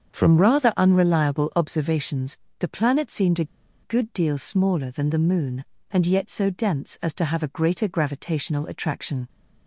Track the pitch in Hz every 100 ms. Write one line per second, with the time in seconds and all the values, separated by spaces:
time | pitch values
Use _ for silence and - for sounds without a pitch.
0 | _ - 175 165 202 285 247 208 190 185
1 | 175 165 147 143 151 - 156 160 147 160
2 | - 135 131 - - _ 170 - 233 269
3 | 302 - 185 170 156 _ _ _ _ 233
4 | 226 - 160 143 - 190 190 175 131 127
5 | 147 156 165 185 135 127 - - _ 185
6 | 170 185 196 - 202 185 214 143 - -
7 | 170 - 151 160 143 - 160 175 202 170
8 | 143 139 - 156 - 147 156 175 165 -
9 | - 131 123 _ _ _